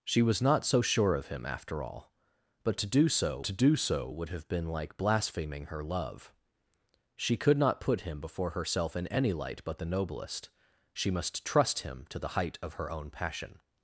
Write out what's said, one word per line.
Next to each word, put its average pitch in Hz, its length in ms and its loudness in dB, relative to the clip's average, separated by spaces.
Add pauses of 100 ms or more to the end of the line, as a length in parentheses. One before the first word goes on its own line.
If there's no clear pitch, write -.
She - 180 2
was 113 200 4
not 135 240 4
so 127 160 4
sure 101 340 4
of 67 120 -4
him, 64 180 -8
after 67 380 -6
all! - 280 -10 (520)
But 104 140 0
to 104 100 -2
do 143 220 6
so 69 340 0
to 98 100 -6
do 139 240 6
so 65 340 0
would 78 200 -6
have 85 180 -8
been 85 220 -2
like 78 280 -6
blaspheming 85 680 0
her 76 180 -8
love. 76 500 -6 (800)
She - 200 0
could 143 220 6
not 139 220 4
put 123 220 0
him 76 180 -6
before 87 320 -4
herself 87 440 -2
in 90 120 -4
any 120 260 0
light 67 300 -6
but 80 140 -4
the 85 80 -6
noblest: 85 640 -4 (440)
she - 160 -2
must - 360 -4
trust - 340 4
him 69 300 -10
to - 100 -8
the 78 100 -4
height 90 320 -2
of 78 120 -8
her - 160 -6
own 76 200 -6
passion. - 500 -8 (240)